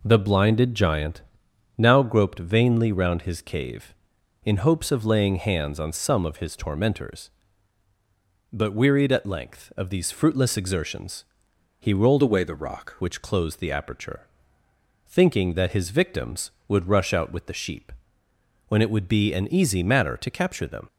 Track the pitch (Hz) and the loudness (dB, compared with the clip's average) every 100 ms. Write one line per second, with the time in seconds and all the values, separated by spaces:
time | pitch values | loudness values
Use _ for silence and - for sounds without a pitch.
0 | 104 113 101 98 104 110 127 110 90 78 | 4 2 4 4 4 4 2 2 2 2
1 | 76 - - _ _ _ _ - 117 135 | -2 -6 -18 _ _ _ _ 2 6 6
2 | 123 110 98 - 85 110 123 117 117 92 | 4 2 2 -2 0 2 4 4 2 2
3 | 90 85 92 82 - 78 64 57 - _ | 0 0 -4 -8 -8 -8 -8 -10 -16 _
4 | _ _ _ _ - 101 143 160 - 135 | _ _ _ _ -2 2 2 0 0 -2
5 | 110 110 101 92 110 87 73 73 78 - | 2 2 2 0 -2 -2 -2 -4 -6 -4
6 | - 120 82 73 80 - - 73 107 95 | -2 0 0 -6 -10 -8 -8 -2 -2 -4
7 | - - - _ _ _ _ _ _ _ | -10 -14 -20 _ _ _ _ _ _ _
8 | _ _ _ _ _ 107 104 107 135 139 | _ _ _ _ _ -4 -2 2 2 4
9 | 139 131 98 85 60 - - - 92 95 | 2 0 -2 -8 -10 -18 -16 -8 -6 -4
10 | 87 - 156 131 127 - 92 92 76 - | -6 0 0 2 -2 -2 -2 -4 -4 -10
11 | 92 - _ _ _ _ _ _ - 95 | -12 -16 _ _ _ _ _ _ -2 2
12 | 117 143 135 98 85 73 78 - - - | 4 4 4 2 0 -6 -10 -10 -16 -8
13 | 90 - - 98 80 - 85 71 - 65 | -8 -8 -4 -2 -2 -4 -6 -6 -8 -14
14 | - - _ _ _ _ _ _ _ _ | -12 -14 _ _ _ _ _ _ _ _
15 | _ - 180 - 90 85 92 104 85 123 | _ 4 4 4 0 0 0 0 -2 -2
16 | 180 - 60 87 - _ _ 101 90 101 | -2 -4 -8 -10 -12 _ _ -2 2 0
17 | - 92 82 85 - - - 78 - - | 2 -2 -2 -8 -10 -10 -10 -10 -14 -20
18 | _ _ _ _ _ _ _ 107 110 110 | _ _ _ _ _ _ _ 2 2 0
19 | 90 107 104 87 101 185 160 98 87 135 | 0 2 2 0 0 0 2 2 2 2
20 | 80 58 - - 180 - 85 60 - | 0 -4 -10 -6 -6 -4 -8 -10 -14